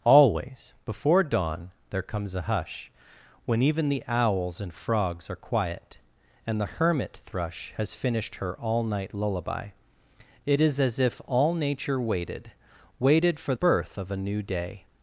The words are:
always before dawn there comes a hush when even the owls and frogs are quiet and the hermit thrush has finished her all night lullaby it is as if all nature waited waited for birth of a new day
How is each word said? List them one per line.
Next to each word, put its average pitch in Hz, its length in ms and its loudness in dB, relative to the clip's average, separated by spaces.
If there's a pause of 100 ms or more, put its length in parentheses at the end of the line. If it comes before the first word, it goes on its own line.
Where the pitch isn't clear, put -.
always 127 680 4 (100)
before 160 380 2
dawn 87 480 -2 (220)
there 95 100 -2
comes 101 320 -6
a 90 100 -2
hush - 480 -4 (540)
when 117 160 2
even 151 280 2
the 143 180 -2
owls 101 520 0
and 95 140 -6
frogs 95 560 -2
are 92 60 -4
quiet 90 640 -4 (480)
and 107 120 0
the 107 60 0
hermit 160 580 -2
thrush - 540 -6
has 107 160 -2
finished 117 420 -2
her 92 240 -4
all 113 240 0
night 104 300 -4
lullaby 95 560 -4 (760)
it 143 140 2
is 147 200 2
as 127 180 0
if 127 300 0
all 143 260 2
nature 143 480 -2
waited 107 500 -4 (480)
waited 160 400 4
for - 140 -2
birth 117 440 2
of 95 140 -6
a 98 60 0
new 101 260 -2
day 95 420 -6 (180)